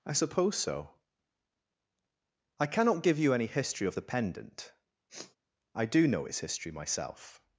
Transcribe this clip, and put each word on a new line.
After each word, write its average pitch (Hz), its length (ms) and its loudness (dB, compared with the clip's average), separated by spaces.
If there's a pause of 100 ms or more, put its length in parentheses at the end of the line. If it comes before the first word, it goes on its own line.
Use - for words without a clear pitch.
"I - 80 -6
suppose 180 440 2
so. 73 340 -4 (1700)
I 147 60 2
cannot 214 380 2
give 165 140 6
you 147 160 4
any 117 140 2
history 120 400 -2
of 90 100 -2
the 90 60 -2
pendant; 95 720 -6 (1000)
I 113 120 0
do 160 200 6
know 98 200 0
its - 140 -8
history - 320 -8
myself. - 720 -8 (160)